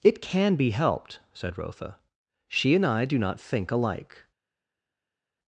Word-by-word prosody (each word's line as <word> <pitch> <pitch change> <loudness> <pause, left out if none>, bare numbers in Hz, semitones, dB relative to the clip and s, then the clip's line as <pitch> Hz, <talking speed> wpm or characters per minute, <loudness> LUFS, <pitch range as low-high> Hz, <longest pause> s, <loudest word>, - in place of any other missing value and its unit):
"It 215 +1 +6
can 190 +1 +2
be 135 -6 +2
helped," - - -1
said - - -8
Rotha. - - -10 0.5
"She 140 +5 +4
and 190 +1 +4
I 115 -7 +1
do 135 0 0
not 100 -3 -2
think 95 - -4
alike." 115 -5 -3
130 Hz, 140 wpm, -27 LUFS, 110-185 Hz, 0.5 s, It